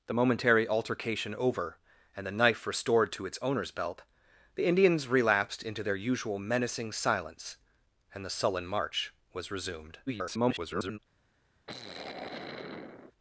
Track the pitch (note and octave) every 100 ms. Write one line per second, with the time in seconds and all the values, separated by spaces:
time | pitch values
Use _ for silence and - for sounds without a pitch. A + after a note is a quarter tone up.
0 | - A#2 B2+ A#2 B2 A2+ A2 A2 A#2 A#2
1 | A#2 G#2+ G#2+ G#2+ B2+ B2 E2+ - _ _
2 | _ - G2 G#2 A#2+ A2 G#2 - - A#2
3 | G#2 - F#2+ - C3 C3 F#2 - F2 F#2
4 | - _ _ _ _ - F3+ F3+ F#3+ E3
5 | C3 B2+ A2+ G2+ G#2 - A2 A2 G#2 G2
6 | A2+ B2 A2+ G2 G2+ B2 B2 - A2+ -
7 | B2+ G2+ D#2+ D#2+ - - _ _ _ _
8 | _ G2 F#2+ - A2+ F#2 F2 G2+ D#2 -
9 | - _ _ F2+ E2+ G2 F2+ E2 D#2 -
10 | - A2+ F2+ A#2 B2 - E2+ F2+ F#2+ G#2+
11 | _ _ _ _ _ _ - - G#2+ E2+
12 | C#2+ C2+ C2+ - - - C2+ C2+ - -
13 | - _